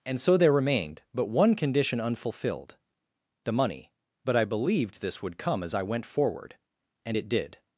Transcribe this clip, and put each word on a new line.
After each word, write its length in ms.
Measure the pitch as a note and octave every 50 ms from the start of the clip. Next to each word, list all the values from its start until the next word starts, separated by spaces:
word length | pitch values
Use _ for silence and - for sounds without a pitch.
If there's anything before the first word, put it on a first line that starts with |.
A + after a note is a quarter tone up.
| _
And 140 | B2+ C3 B2
so 180 | - F3+ F3+
there 140 | F3+ F3 D#3
remained 520 | C#3+ C#3+ C3+ C#3 C#3 G#2+ E2 D2+ D#2 - _ _ -
but 120 | B2 A#2
one 300 | G#2 A2 C3+ G3 A3+ A3+
condition 460 | - D#3 C#3 B2+ C#3+ C3+ - - A#2
unfulfilled 760 | A2+ A#2 A#2 - - A#2+ - - - A#2 E2+ C2+ C#2 - - _ _ _ _ _ _ _ _ _ _ _ _ _ _
the 80 | A2+
money. 400 | A2 B2 C3+ A2 D2 C2 - _ _ _ _ _ _ _ _
But 120 | C3 A#2+
I 100 | A#2 A2
believed 560 | G2 A2 G#2+ B2 E3+ A3 F3+ A#2+ G2 - -
this 220 | - F#2 - - -
would 160 | F#2 E2 -
come 240 | - F3 D3+ G2 F2+
as 100 | E2+ A2
I 80 | G2+
went 240 | F#2+ G2 A2+ A#2 G#2+
forward; 520 | - - C#3+ D3 A#2 E2+ - - - - _ _ _ _ _ _ _ _ _ _
and 140 | A2+ A2+
it 140 | A2 - G#2
did. 300 | A#2+ G#2 D2 C#2+ - _ _ _ _